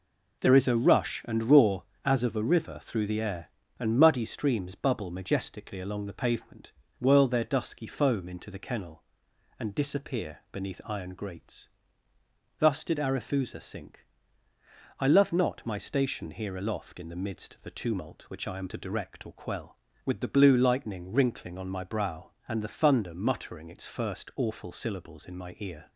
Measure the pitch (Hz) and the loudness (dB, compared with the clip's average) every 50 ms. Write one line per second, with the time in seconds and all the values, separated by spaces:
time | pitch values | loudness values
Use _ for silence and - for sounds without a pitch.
0 | _ _ _ _ _ _ _ _ - 127 131 139 135 135 120 113 123 165 151 107 | _ _ _ _ _ _ _ _ 4 6 8 8 6 4 0 4 6 6 6 4
1 | - - - - - - 110 113 113 113 143 147 120 104 98 92 - _ _ _ | 4 -2 -8 -10 -6 -2 -2 -2 4 8 8 10 10 8 2 -2 -8 _ _ _
2 | _ 143 139 120 120 117 101 110 107 123 175 165 - - 78 76 - - - 110 | _ 0 2 2 2 0 0 -2 0 2 2 2 0 -2 -12 -12 -12 -4 -2 0
3 | 107 101 107 107 110 107 92 85 87 _ _ _ _ _ _ _ 127 110 113 127 | 0 0 0 0 0 -2 -4 -4 -8 _ _ _ _ _ _ _ -2 0 6 6
4 | 156 160 131 127 113 - - - - 143 127 104 92 90 92 _ - 135 127 - | 6 6 6 4 -4 -4 -6 -2 0 0 2 0 -2 -6 -8 _ 0 0 0 0
5 | 101 90 87 92 90 - 147 131 - - - 104 - - 107 92 92 101 104 101 | -4 -6 -6 -6 -2 0 0 0 0 -6 -12 -14 -12 -10 -10 -8 -6 -4 -4 -4
6 | 101 101 95 - - 120 120 - - _ - - - - _ _ _ _ _ _ | -6 -6 -6 -2 0 0 0 0 -4 _ -20 -20 -20 -20 _ _ _ _ _ _
7 | 123 131 143 143 139 123 123 120 113 - - 127 - - - - 113 - - - | 4 6 6 6 6 4 2 -2 0 0 -2 -2 -2 -4 -12 -12 -12 -12 -2 0
8 | 147 135 120 98 85 90 90 90 - 107 95 95 - - 127 110 92 82 80 _ | 2 2 2 0 -2 -6 -8 -8 -8 -10 -10 -10 -6 -4 -4 -4 -4 -8 -12 _
9 | _ _ _ _ _ _ _ _ _ _ _ _ 123 107 98 147 143 - - 143 | _ _ _ _ _ _ _ _ _ _ _ _ -6 -4 -2 -2 -2 -2 -2 -6
10 | 139 - 135 113 87 76 76 - _ _ - 101 95 98 90 - - - 107 101 | -6 -4 -6 -4 -4 -6 -10 -14 _ _ -6 -4 -4 -4 -6 -8 -6 -6 -6 -6
11 | 92 92 92 - 101 98 85 80 _ - - - - _ _ _ _ _ _ _ | -6 -8 -8 -8 -8 -8 -8 -12 _ -16 -18 -18 -18 _ _ _ _ _ _ _
12 | _ _ _ _ _ _ _ _ _ _ _ _ 151 156 139 - - - 165 147 | _ _ _ _ _ _ _ _ _ _ _ _ 2 2 2 2 -4 -2 -2 0
13 | 147 135 135 127 - - 143 139 131 - - 80 - - - 90 73 - - - | 0 0 0 -2 -2 0 0 0 0 -2 -6 -12 -12 -10 -12 -12 -12 -12 -18 -20
14 | _ _ _ _ _ _ _ _ _ _ _ _ _ _ - - - - - - | _ _ _ _ _ _ _ _ _ _ _ _ _ _ -20 -20 -20 -20 -8 -2
15 | 131 135 156 196 196 - 170 175 170 110 - - - 120 107 101 - - - 139 | 2 6 6 6 6 4 2 2 2 0 -2 -4 -6 -6 -4 -4 -6 -4 -2 -2
16 | 139 131 - - 92 78 73 - 107 101 92 92 95 110 98 82 - - - - | -2 -2 -4 -8 -8 -10 -6 -6 -6 -4 -4 -4 -2 -2 -4 -4 -8 -12 -14 -12
17 | 85 82 85 90 95 101 90 - - - - _ - - - - - 120 110 92 | -10 -8 -4 -4 -4 -4 -4 -6 -12 -14 -14 _ -14 -12 -10 -4 -4 -2 -2 -2
18 | 78 82 90 - - - 98 - - - 92 95 92 90 - - - 92 98 113 | -4 -8 -14 -18 -14 -14 -10 -8 -6 -6 -6 -6 -6 -6 -8 -8 -6 -4 -4 -4
19 | 90 - - - - 87 - - - - 104 87 78 - - _ _ _ _ _ | -4 -6 -14 -16 -16 -16 -16 -10 -6 -6 -4 -4 -6 -12 -20 _ _ _ _ _
20 | _ 131 120 98 131 110 - 139 139 139 131 123 127 127 123 131 - 110 95 90 | _ -2 -2 -2 -2 2 6 8 8 8 8 6 4 4 2 0 -2 -6 -8 -8
21 | 87 92 104 131 131 123 117 - - 90 87 92 95 92 95 92 92 - - 107 | -8 0 2 4 4 4 0 -4 -12 -10 -8 -6 -6 -4 -4 -6 -6 -4 -2 -2
22 | 104 92 82 80 - - _ _ _ - 117 110 98 - - - - 147 139 120 | -2 -2 -4 -8 -14 -20 _ _ _ -4 -4 -2 -2 -4 -2 2 4 4 4 4
23 | 98 87 82 87 101 127 127 - - - - 78 80 82 85 - - - - - | 2 -2 -6 -2 -2 -2 -2 -2 -6 -12 -12 -12 -12 -12 -12 -12 -12 -10 -6 -4
24 | 117 107 92 - - - _ - 123 110 - - - 90 - - - 117 101 92 | -4 -4 -4 -6 -10 -12 _ -2 -2 -2 -4 -6 -12 -10 -8 -6 -6 -4 -6 -6
25 | - - 78 78 - - 90 90 90 90 90 - 104 95 80 76 - _ _ | -8 -12 -16 -14 -12 -12 -10 -10 -10 -12 -10 -8 -8 -8 -8 -10 -14 _ _